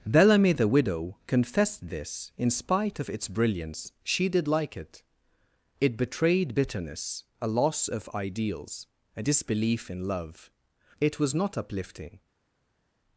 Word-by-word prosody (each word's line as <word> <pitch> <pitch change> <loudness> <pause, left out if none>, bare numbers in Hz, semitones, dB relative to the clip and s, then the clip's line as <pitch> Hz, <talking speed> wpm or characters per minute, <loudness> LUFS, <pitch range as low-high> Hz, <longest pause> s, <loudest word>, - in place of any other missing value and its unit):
Bellamy 190 - +8
the 120 -8 +2
widow 95 - +1
confessed 205 - +1
this, 80 -5 -7
in 120 - +2
spite 185 - 0
of 145 - -4
its 110 0 -4
brilliance, 95 -7 -2
she 185 +1 +1
did 180 -4 +1
like 155 0 0
it. - - -14 0.8
It 135 -4 +2
betrayed 165 +9 +1
bitterness, 100 - -3 0.2
a 115 - -2
loss 125 +8 +2
of 110 - -6
ideals, 105 +1 -5 0.3
a - - -7
disbelief 115 -7 +1
in 90 +1 -6
love; 85 -5 -7 0.5
it 150 +1 +1
was 145 -1 +1
not 195 -5 -1
uplifting. 100 -3 -8
120 Hz, 130 wpm, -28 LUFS, 100-155 Hz, 0.8 s, Bellamy